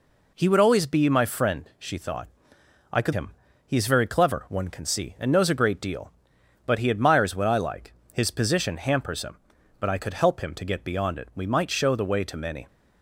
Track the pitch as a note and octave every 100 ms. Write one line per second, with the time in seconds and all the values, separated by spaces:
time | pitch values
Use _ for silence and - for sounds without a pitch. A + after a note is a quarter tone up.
0 | _ _ _ - F3+ F#3+ G#3+ A#3 D3 D3+
1 | C#3+ C3+ A#2 - A2+ D#2+ - _ - F#2
2 | - C2 A#1+ _ _ _ _ _ _ -
3 | B2 G#2 - - _ _ _ C3 G#2 C3
4 | A2+ - E3+ G2+ - F#2+ F#2 - D#2+ -
5 | D2 - A#2+ F3 F3 C3+ A2+ F#2+ G2 C#2+
6 | - _ _ _ _ _ - A2+ B2 G#2+
7 | C#3 D#3 G2+ F#2 G#2 A#2 D#2 G1+ - _
8 | _ - A2+ - A2 F3 - E2+ - C#3
9 | - D#2+ A#1+ - _ _ _ _ G2+ F#2+
10 | A2 F2 F3 F3 E2 D#2+ F#2 F2+ - F2+
11 | F#2+ D#2 - - F#2+ B2+ F3 - C#3 B2
12 | F#2+ G2+ F#2 D#2+ E2 D2 A#1 _ _ _